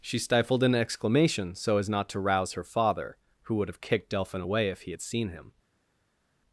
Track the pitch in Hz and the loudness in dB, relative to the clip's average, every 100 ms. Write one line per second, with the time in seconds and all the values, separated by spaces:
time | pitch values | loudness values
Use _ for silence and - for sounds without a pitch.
0 | - 123 - 120 117 127 127 120 113 - | -4 -6 2 2 4 2 4 2 0 -2
1 | 107 131 165 - 90 87 - 104 101 101 | 2 4 4 2 -6 -4 0 2 2 -2
2 | 98 101 95 95 92 - 85 123 110 82 | -2 -2 2 2 0 -6 -4 2 2 0
3 | 62 - _ _ - 113 92 - - 113 | -6 -12 _ _ -4 -2 -2 -6 -2 -2
4 | - 101 95 95 90 107 101 90 - 82 | 0 -4 -2 -6 -2 0 0 -2 -10 -10
5 | - 117 107 85 57 _ _ _ _ _ | -6 -4 -4 -8 -18 _ _ _ _ _
6 | _ _ _ _ _ | _ _ _ _ _